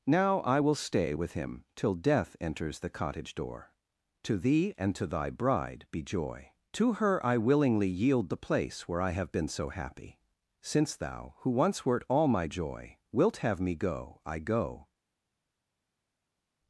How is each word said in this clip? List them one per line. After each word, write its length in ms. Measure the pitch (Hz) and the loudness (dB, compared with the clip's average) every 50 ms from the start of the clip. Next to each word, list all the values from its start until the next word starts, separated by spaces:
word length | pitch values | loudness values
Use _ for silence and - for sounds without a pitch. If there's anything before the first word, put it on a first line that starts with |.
| _ | _
Now 320 | 131 151 180 190 196 196 180 | 4 4 4 6 4 2 2
I 200 | - 123 131 147 | 2 2 2 4
will 180 | 143 147 151 | 4 4 2
stay 380 | - - - - 104 82 69 | 2 -2 0 2 2 2 2
with 200 | 76 80 85 82 | 0 -2 -2 -2
him 320 | - 87 69 60 62 62 - _ _ | -2 -4 -4 -4 -6 -10 -14 _ _
till 200 | - - 113 95 | 0 0 0 0
death 400 | 85 90 143 151 123 85 - - - | 2 2 4 4 4 2 0 -6 -4
enters 400 | - 82 73 - 82 78 71 - | -4 -4 -2 -2 -4 -4 -4 -6
the 100 | - 82 | -8 -8
cottage 440 | - - - 73 67 78 73 - - | -4 -4 -4 -4 -4 -6 -10 -8 -8
door. 380 | 82 73 62 60 58 - _ _ _ _ _ _ _ _ _ _ _ - | -6 -6 -6 -8 -12 -14 _ _ _ _ _ _ _ _ _ _ _ -2
To 140 | - 117 92 | -2 -2 2
thee 360 | 80 127 147 156 175 208 - - | 2 4 4 4 2 0 -2 -2
and 160 | 92 101 92 | -2 -2 0
to 120 | - 104 | -2 -4
thy 240 | 78 82 80 73 71 | -2 -2 -2 -2 -4
bride 560 | 64 - 117 131 131 92 67 62 65 - - _ | -4 -2 0 2 2 0 -2 -4 -8 -14 -14 _
be 120 | - 85 | -8 -8
joy. 500 | 71 - - 90 76 65 60 65 67 - _ _ _ _ - | -6 -2 -4 -2 -2 -4 -6 -10 -14 -20 _ _ _ _ -2
To 200 | - 214 247 214 | 2 2 2 2
her 300 | - 220 202 190 170 - | 2 2 2 2 2 2
I 120 | 123 123 120 | 2 2 2
willingly 500 | 104 120 143 147 147 127 113 104 101 95 | 4 4 4 4 4 4 4 4 2 2
yield 420 | 90 87 113 139 135 123 98 76 | 2 2 4 4 4 4 2 -2
the 60 | - | -6
place 520 | - - - 165 120 78 60 - - - - | -8 -2 -2 0 0 0 -2 -6 -10 -6 -4
where 140 | 87 85 | -2 -2
I 80 | 92 92 | 0 0
have 220 | 85 95 92 82 | -2 -2 -4 -2
been 160 | - 95 78 71 | 0 -2 -2 0
so 220 | - - 80 69 | -2 -4 -6 -6
happy. 500 | - 92 71 64 - - - - - _ _ _ _ _ _ _ _ _ | -4 -8 -8 -8 -10 -14 -18 -18 -20 _ _ _ _ _ _ _ _ _
Since 340 | - - - 151 151 - - | -12 0 2 2 2 2 -2
thou, 380 | - 80 69 65 60 62 65 - _ | -6 -6 -8 -8 -10 -12 -16 -18 _
who 120 | - 131 | -2 0
once 340 | 120 120 151 196 196 - - | 2 2 2 2 0 -2 0
wert 200 | 135 123 117 - - | 0 0 0 0 0
all 200 | 127 147 160 143 | 2 2 4 4
my 180 | 113 92 85 | 2 2 0
joy, 540 | 76 76 90 82 71 64 58 60 60 - _ _ _ | -2 -2 -4 -4 -4 -6 -10 -12 -16 -20 _ _ _
wilt 280 | - 117 170 226 - - | 2 2 2 2 2 0
have 220 | - 120 101 85 | -2 -2 0 0
me 140 | 92 90 87 | 0 -2 0
go, 460 | 78 104 92 78 62 62 - - _ _ | 0 -2 -2 -2 -4 -8 -12 -16 _ _
I 140 | 76 80 82 | -8 -8 -6
go!" 500 | 80 90 110 117 92 67 62 58 - _ _ _ _ _ _ _ _ _ _ _ _ _ _ _ _ _ _ _ _ _ _ _ _ _ _ _ _ _ _ _ _ _ _ _ _ | -2 -2 0 0 0 -2 -6 -10 -16 _ _ _ _ _ _ _ _ _ _ _ _ _ _ _ _ _ _ _ _ _ _ _ _ _ _ _ _ _ _ _ _ _ _ _ _